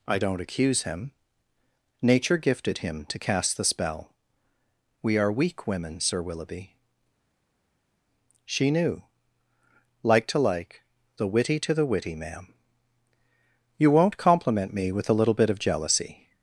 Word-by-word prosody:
I 100 Hz, -, +1 dB
don't 95 Hz, -3 st, -3 dB
accuse 130 Hz, +6 st, 0 dB
him. 85 Hz, -, -9 dB, 0.9 s
Nature 125 Hz, +7 st, +4 dB
gifted 135 Hz, -6 st, -2 dB
him 80 Hz, -6 st, -8 dB
to -, -, -6 dB
cast -, -, 0 dB
the -, -, -3 dB
spell. 80 Hz, 0 st, -1 dB, 0.9 s
We 110 Hz, -1 st, +1 dB
are 105 Hz, -1 st, +2 dB
weak 165 Hz, +8 st, -3 dB
women, 85 Hz, -5 st, -6 dB
Sir 90 Hz, 0 st, 0 dB
Willoughby." 90 Hz, +2 st, -11 dB, 1.7 s
She 135 Hz, +1 st, 0 dB
knew! 165 Hz, +1 st, 0 dB, 1.0 s
"Like -, -, +4 dB
to -, -, -1 dB
like: 85 Hz, -1 st, -2 dB, 0.3 s
the 110 Hz, -, -3 dB
witty 120 Hz, +9 st, +1 dB
to 160 Hz, -, -1 dB
the 155 Hz, -1 st, +1 dB
witty, 85 Hz, -, -3 dB
ma'am." 85 Hz, +3 st, -13 dB, 1.2 s
"You 150 Hz, +1 st, +5 dB
won't 170 Hz, +7 st, +5 dB
compliment 125 Hz, -, +3 dB
me 95 Hz, -2 st, -3 dB
with 100 Hz, +3 st, -4 dB
a 110 Hz, -, +4 dB
little 110 Hz, 0 st, +3 dB
bit 110 Hz, 0 st, +3 dB
of 100 Hz, -, -2 dB
jealousy?" -, -, -1 dB
110 Hz, 140 wpm, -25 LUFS, 90-135 Hz, 1.7 s, You